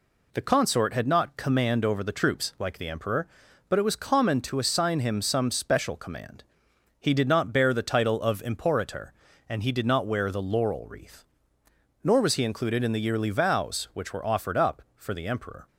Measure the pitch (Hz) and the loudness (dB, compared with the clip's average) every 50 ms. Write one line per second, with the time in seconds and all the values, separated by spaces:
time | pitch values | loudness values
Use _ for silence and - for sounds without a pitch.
0 | _ _ _ _ _ _ _ 120 - - 240 285 254 - - 123 110 104 - 127 | _ _ _ _ _ _ _ -6 2 2 4 4 4 2 2 2 2 2 0 -2
1 | 113 127 165 170 - - _ - - 139 131 131 123 117 120 117 107 107 107 98 | 0 2 2 2 0 -2 _ -6 -2 0 2 2 4 2 2 2 2 0 0 0
2 | 98 101 - - - 147 95 - - - _ _ 98 92 - - 87 82 82 80 | -2 -4 -2 0 0 0 0 -2 -6 -8 _ _ -6 -6 -6 -6 -8 -8 -8 -8
3 | - 98 107 147 170 _ _ - - - - _ _ _ - 196 202 214 - - | -6 -4 -4 -4 -4 _ _ -20 -20 -20 -20 _ _ _ 0 0 2 0 -2 -4
4 | - - 277 277 254 196 147 127 - - - 135 123 - - - 170 170 170 151 | -2 0 2 4 4 4 2 0 -2 -2 -4 -2 -2 0 0 0 0 0 0 0
5 | 123 120 107 104 101 - - 135 127 123 - - - - - - - - 78 - | 0 0 -2 -2 -2 0 0 0 0 0 -2 -4 0 0 0 0 0 -4 -8 -8
6 | - 92 82 62 50 - - - - _ _ _ _ _ _ _ _ _ _ _ | -10 -12 -12 -12 -12 -16 -18 -20 -20 _ _ _ _ _ _ _ _ _ _ _
7 | - 147 143 139 139 127 156 165 135 98 110 135 131 127 127 117 110 - - 123 | -2 0 2 2 4 4 2 2 2 2 2 2 4 4 2 0 -2 0 2 2
8 | 113 113 110 113 - 113 110 98 - 120 110 - - 170 156 117 92 - - 62 | 4 2 0 2 0 0 -2 0 -4 -6 -6 0 0 2 2 2 0 -2 -8 -12
9 | 52 - _ _ _ _ - _ _ - 113 107 101 131 127 123 110 120 131 131 | -12 -14 _ _ _ _ -20 _ _ -8 -6 -2 -2 0 0 0 0 2 2 0
10 | 95 107 107 104 101 98 95 101 95 92 104 117 117 107 87 64 57 57 - - | 2 0 0 0 0 0 0 -2 -2 0 0 2 2 0 -2 -4 -8 -12 -16 -18
11 | - - - - _ _ _ _ _ _ _ _ _ _ _ _ _ _ _ _ | -18 -20 -20 -20 _ _ _ _ _ _ _ _ _ _ _ _ _ _ _ _
12 | - 156 220 269 226 156 - - 123 110 107 - 123 113 110 123 123 113 110 110 | 2 4 4 4 4 2 2 2 0 -2 0 -2 -2 0 0 0 0 0 0 0
13 | 107 113 113 110 110 107 95 120 170 190 156 107 78 - - - - - _ 101 | 0 0 0 0 0 0 0 0 2 2 2 0 -2 -4 -6 -8 -10 -8 _ -10
14 | 92 - - 98 - 110 113 101 - 95 90 127 160 107 - - - _ _ _ | -10 -8 -8 -6 -2 -2 -2 -2 -2 -2 0 2 0 0 0 -6 -20 _ _ _
15 | - - 101 85 82 98 123 - - - - - - _ _ | -8 -6 -6 -6 -4 -4 -6 -6 -6 -12 -16 -16 -20 _ _